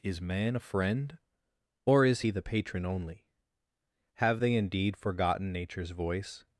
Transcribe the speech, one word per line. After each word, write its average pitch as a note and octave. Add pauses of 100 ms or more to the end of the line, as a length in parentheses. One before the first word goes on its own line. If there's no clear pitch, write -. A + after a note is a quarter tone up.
Is F2+
man G2
a B2
friend, A#2+ (680)
or C3+
is B2+
he A2+
the G2+
patron G2
only? F2+ (880)
Have A#2
they A#2+
indeed G2
forgotten F#2
nature's F2+
voice? F2 (140)